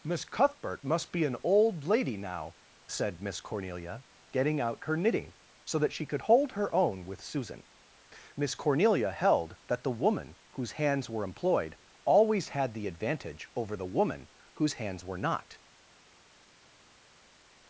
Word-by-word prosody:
"Miss 170 +2 -3
Cuthbert 280 - 0
must 155 +4 -1
be 165 -3 +1
an 125 -4 -1
old 200 -4 +5
lady 210 - +2
now," 90 -5 -8 0.3
said 85 +2 -3
Miss 100 -3 -5
Cornelia, 95 +3 -8 0.3
getting 145 +3 +2
out 115 -1 -3
her 155 0 +1
knitting, 210 +8 +1 0.3
so - - 0
that - - +2
she - - -5
could - - -3
hold 260 +5 +5
her 205 0 -2
own 155 - +2
with 95 +2 -10
Susan. 135 -7 -7 0.7
Miss 145 -2 0
Cornelia 180 +9 +3
held 85 0 +2
that 125 0 -1
the 130 -5 -1
woman 210 - 0 0.2
whose 120 -5 -5
hands 140 -5 0
were 110 -2 -3
employed 95 - 0 0.3
always 215 -4 +6
had 135 -5 -1
the 105 -2 -5
advantage 85 -4 -5
over 105 -3 -4
the 95 - -6
woman 90 - 0 0.3
whose 150 -2 +1
hands 95 -6 -6
were 90 0 -8
not. - - -3
135 Hz, 155 wpm, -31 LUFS, -, 0.7 s, always